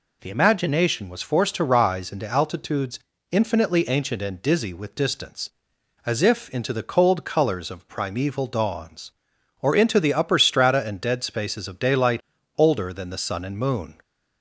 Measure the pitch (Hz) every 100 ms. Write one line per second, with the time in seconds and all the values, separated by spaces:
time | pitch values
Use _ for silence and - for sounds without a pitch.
0 | _ _ 92 104 185 208 175 147 180 -
1 | 92 90 - 156 196 - 143 123 107 95
2 | 90 101 104 127 151 156 - 143 135 -
3 | _ _ _ 190 226 220 220 170 165 135
4 | 135 110 101 92 135 165 107 87 101 -
5 | - - 69 - - _ _ _ _ _
6 | - 113 196 240 - 127 113 110 - -
7 | 180 180 - - 127 92 85 90 _ -
8 | 98 104 143 135 127 113 107 85 80 -
9 | - _ _ _ _ _ 135 160 226 214
10 | 151 135 160 170 - 139 127 135 110 98
11 | 117 123 - 113 104 - 98 90 127 135
12 | 123 117 _ _ _ - 160 135 90 92
13 | 90 92 - 90 92 101 135 120 78 -
14 | _ _ _ _